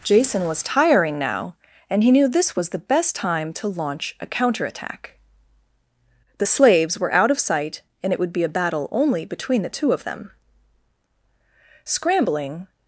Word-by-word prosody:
Jason 210 -4 +3
was 160 -1 -3
tiring 270 - +3
now 145 +5 -4 0.3
and 200 +2 +2
he 245 - +6
knew 275 +2 +6
this 345 +7 +1
was 175 -2 -2
the 185 - -6
best 270 - 0
time 160 -3 -3
to 210 - -7
launch 160 -6 -5
a - - -8
counterattack. 245 -2 -4 1.2
The 205 - -1
slaves 185 - +5
were 180 - -2
out - - +5
of 285 - 0
sight 150 +1 -2 0.2
and 190 0 0
it - - -3
would 180 -1 -2
be 175 -1 -2
a 165 - 0
battle 160 -4 -2
only 260 - 0
between 250 -6 -3
the - - -6
two 300 - -1
of - - -2
them. - - -10 1.5
Scrambling 180 - -1
185 Hz, 165 wpm, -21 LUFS, 160-260 Hz, 1.5 s, he